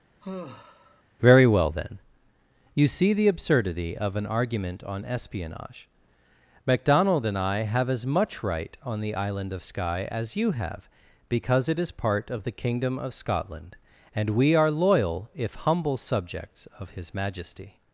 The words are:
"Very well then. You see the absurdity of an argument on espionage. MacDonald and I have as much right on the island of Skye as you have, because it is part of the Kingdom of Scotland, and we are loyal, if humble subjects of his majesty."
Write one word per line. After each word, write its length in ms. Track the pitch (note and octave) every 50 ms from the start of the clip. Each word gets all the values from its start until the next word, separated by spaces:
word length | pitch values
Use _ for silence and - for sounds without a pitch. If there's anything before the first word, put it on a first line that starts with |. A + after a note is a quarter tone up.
| _ _ _ _ _ F#3+ F#3+ F#3 D#3+ B2+ A#2 - - - - _ _ _ _ _ _ _ _ _
"Very 260 | A#2 B2 B2+ C3 C3
well 240 | A#2+ G#2+ F#2 E2 D#2
then. 280 | D#2+ D#2 D#2 - - - - _ _ _ _ _ _ _ _ _ _ _ _ _ _
You 140 | D3 D3 C3+
see 240 | - - F3+ G3+
the 160 | G#3+ G3+ G#3+ G#3
absurdity 640 | F3+ D#3+ - - D#3+ B2+ G2+ F#2+ E2 F2 E2+ E2+ -
of 200 | - G#2 G2+ G2
an 80 | G#2 G#2
argument 580 | G#2 G#2+ A2+ B2 A#2 A#2 G#2 F#2+ F2+ F2+ F#2 E2
on 200 | F2+ G2 G2 -
espionage. 800 | A#2 B2 A#2+ - - - G2+ E2+ D#2+ - - - - - - - _ _ _ _ _ _ _ _ _ _ _ _ _ _ _ _
MacDonald 600 | - C3 - - D3 C#3+ D#3+ G3 G3 F3+ D3 A2+
and 100 | G#2+ G2
I 280 | G2 F#2 F#2+ G2 G#2 A2
have 260 | G#2 A2 B2+ B2+ B2
as 160 | C3 A#2 A#2
much 360 | B2+ C#3+ F3 G#3+ - - -
right 320 | - G2+ E2+ D#2+ E2 - - _
on 180 | - C3 A2 G#2+
the 140 | G#2+ G#2+ G#2
island 380 | F#2+ G2+ G2+ G2+ G2 G2 F#2+
of 100 | F#2 F2
Skye 460 | - - - - F2+ E2+ E2+ F2+ G2 -
as 260 | - A#2 A#2 A2 -
you 160 | G3+ A3+ A#3
have, 360 | D#3+ A#2 F#2+ D#2+ - - - _ _ _ _ _ _ _ _ _
because 400 | A#2+ A#2 - - B2+ C3 B2+ D#3
it 100 | D#3+ D#3+
is 120 | - -
part 400 | - - - A2 G#2 G#2 - -
of 140 | C3 A2 F#2+
the 140 | A#2+ A2 -
Kingdom 400 | - B2 A#2+ B2 B2+ B2+ C3 C3
of 160 | B2 C3 -
Scotland, 640 | - - - G2+ E2+ D#2+ - E2 D#2 E2 F2+ - - _ _ _ _ _ - _
and 140 | A2 G#2+ G#2+
we 260 | G#2 A#2 C3 D3 E3
are 160 | D#3+ D#3 D#3
loyal, 580 | D3+ D3+ F3 G3 G3+ D3 G2+ E2+ E2+ F2 A2+ - _
if 220 | E3 A#2+ G#2 -
humble 420 | - - D#3 E3 F3 D#3+ D3 C3+
subjects 720 | B2+ - - - G#2 F2+ F2+ - E2+ E2 _ _ - - - _ -
of 120 | F#2+ F2
his 220 | - F#2+ F2 - -
majesty." 600 | G2 G2 G2 F2+ F2+ E2+ - - - F#2+ G2 _ _ _ _